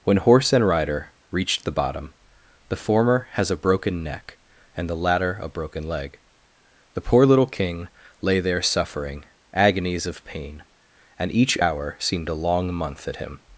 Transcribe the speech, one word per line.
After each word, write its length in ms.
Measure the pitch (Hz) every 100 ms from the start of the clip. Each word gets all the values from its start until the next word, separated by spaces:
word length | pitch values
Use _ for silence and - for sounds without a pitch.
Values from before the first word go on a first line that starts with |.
When 140 | - 98
horse 340 | - 127 -
and 140 | 131
rider 460 | 104 82 73 73 - _ _
reached 340 | 90 92 -
the 80 | -
bottom, 440 | 73 69 73 71 _ _ _ _ _ _
the 60 |
former 520 | - - 110 120 127 123
has 180 | - 92
a 40 |
broken 480 | 90 95 95 101 87
neck 360 | 80 65 - - _ _ _
and 140 | - 85
the 60 |
latter 440 | 82 87 90 90 90
a 60 | 78
broken 400 | 85 76 80 78
leg. 300 | 78 71 - _ _ _ _ _ _ _
The 60 | -
poor 240 | - 120
little 200 | 135 131
king 420 | 131 - 92 85 87 _ - _
lay 200 | 92 95
there 240 | 90 90
suffering 600 | - 95 82 73 71 73 - _ _
agonies 540 | 92 104 92 90 87 90
of 160 | 80
pain, 400 | - 82 71 76 - _ _ _ _ -
and 120 | 87
each 260 | 110 131 -
hour 380 | 87 73 73 -
seemed 300 | - 92 80
a 40 |
long 400 | 78 85 87 90
month 360 | 87 78 69 -
at 80 | -
him. 240 | 71 69 _